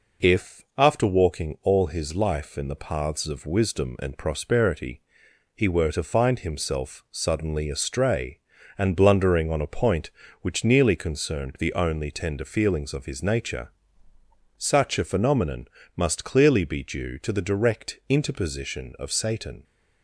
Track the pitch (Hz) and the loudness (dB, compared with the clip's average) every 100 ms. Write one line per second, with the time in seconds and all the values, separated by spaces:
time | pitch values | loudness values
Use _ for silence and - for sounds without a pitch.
0 | _ _ 92 90 - - _ - 147 - | _ _ 4 4 0 -20 _ 4 4 4
1 | 110 92 90 - 80 - 95 98 87 82 | 2 6 4 4 -8 -2 2 2 2 -2
2 | 73 85 104 76 - - 69 71 - 80 | -4 -2 0 -2 -4 -8 -6 -8 -6 -4
3 | 76 78 80 69 73 95 110 - 65 60 | -4 -4 -8 -8 -2 0 0 -2 -6 -6
4 | 69 - - 73 - 120 107 76 64 - | -10 -6 -6 -6 0 2 2 -2 -8 -12
5 | _ _ _ _ _ - 104 85 80 87 | _ _ _ _ _ -4 0 2 0 -2
6 | - 113 123 127 87 71 - 69 65 - | 0 2 2 0 -6 -8 -4 -4 -6 -14
7 | _ - - 80 78 76 76 69 - - | _ -6 -2 -2 -2 -4 -4 -4 -4 0
8 | 131 78 64 - _ _ - - 95 85 | 0 0 -4 -12 _ _ -18 -2 -2 6
9 | 98 98 92 85 78 78 73 - 120 82 | 6 6 4 2 2 -2 -4 0 0 0
10 | - _ - _ 92 - 113 131 123 85 | -4 _ -20 _ -6 -2 4 4 4 2
11 | 85 76 - 76 67 - 85 - 85 78 | -4 -6 -6 -6 -8 -4 -4 0 -2 -2
12 | 73 - 82 71 67 - 104 82 71 71 | -6 -6 -6 -6 -4 0 0 0 -4 -10
13 | - 71 90 117 - 62 62 _ _ _ | -10 -6 -2 -2 -4 -10 -12 _ _ _
14 | - - _ _ _ _ - 143 135 - | -20 -20 _ _ _ _ 2 2 2 -2
15 | 92 95 120 143 80 62 62 - - - | 0 0 2 2 0 -4 -12 -20 -14 -2
16 | 87 - - - 147 120 78 73 67 69 | -2 -2 2 6 6 6 0 -4 -6 -8
17 | 64 64 - 104 90 98 117 104 - - | -8 -8 -4 -4 -2 0 0 0 -10 -16
18 | _ 143 147 135 85 69 67 - 64 - | _ 0 0 -4 -6 -4 -8 -10 -12 -12
19 | - - 110 113 - - - _ _ _ | -6 -4 -4 -6 -8 -12 -18 _ _ _